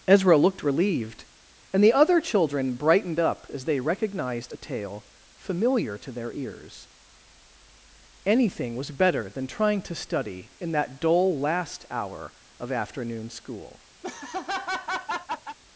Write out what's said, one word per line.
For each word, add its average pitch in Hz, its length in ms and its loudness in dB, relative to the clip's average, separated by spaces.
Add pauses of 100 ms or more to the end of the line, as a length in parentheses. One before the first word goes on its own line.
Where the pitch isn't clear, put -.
Ezra 190 300 8
looked 185 260 2
relieved, 143 600 0 (480)
and 196 100 6
the 214 100 8
other 311 260 6
children 139 540 0
brightened 160 460 2
up 147 340 0
as 127 120 -8
they 147 140 0
recognized 139 760 -4
a 110 60 -12
tale 104 480 -8 (320)
familiar 180 640 0
to 127 140 -12
their 117 200 -6
ears. - 560 -10 (1400)
Anything 185 520 0
was 139 140 -6
better 139 380 2
than 131 180 -6
trying 208 360 0
to 170 120 -10
study 107 680 -6
in 170 120 -4
that 139 280 -2
dull 170 380 2
last 160 520 -4
hour 95 420 -6 (260)
of 123 140 -6
afternoon 117 580 -6
school. 90 500 -14 (2000)